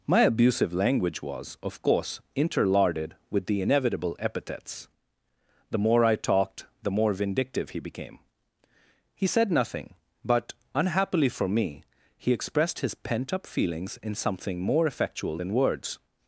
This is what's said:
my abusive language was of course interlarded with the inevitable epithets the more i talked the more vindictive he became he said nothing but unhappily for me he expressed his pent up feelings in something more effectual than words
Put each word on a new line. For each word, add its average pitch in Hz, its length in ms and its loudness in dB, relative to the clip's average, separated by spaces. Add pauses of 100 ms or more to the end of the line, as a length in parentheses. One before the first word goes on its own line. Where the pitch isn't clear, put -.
my 196 160 4
abusive 117 500 4
language 95 480 0
was 67 400 -8
of - 200 -8
course 98 400 0 (140)
interlarded 95 800 0 (140)
with 98 160 -2
the 101 160 0
inevitable 101 580 0
epithets - 680 -8 (840)
the 107 80 -2
more 113 260 4
i 113 120 4
talked - 500 0 (180)
the 104 80 0
more 107 220 2
vindictive 98 580 -4
he 85 80 -6
became 71 400 -12 (960)
he 190 120 -2
said 226 240 2
nothing 123 420 0 (320)
but 120 280 2 (200)
unhappily 165 560 2
for - 180 -2
me 92 360 -2 (340)
he - 160 0
expressed - 460 -2
his 117 160 -4
pent 123 360 -4
up 185 140 -4
feelings 87 560 -2
in 107 140 -6
something 92 460 -2
more 139 260 2
effectual 90 520 -4
than 90 160 -4
words 110 460 -2 (280)